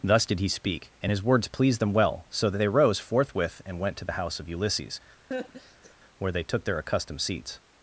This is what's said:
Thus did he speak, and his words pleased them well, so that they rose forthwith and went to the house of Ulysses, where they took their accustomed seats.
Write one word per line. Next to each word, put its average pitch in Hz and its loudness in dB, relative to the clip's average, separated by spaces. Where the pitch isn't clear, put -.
Thus 104 4
did 85 -2
he 95 0
speak, - -4
and 107 0
his 101 0
words 120 4
pleased 135 2
them 104 2
well, 85 2
so 107 0
that 98 -2
they 104 2
rose 113 4
forthwith 110 -2
and 90 -8
went 95 -2
to 92 -10
the 87 -4
house 87 -6
of 80 -12
Ulysses, 85 -4
where 95 -2
they 85 -2
took - -4
their 90 0
accustomed - -4
seats. - -6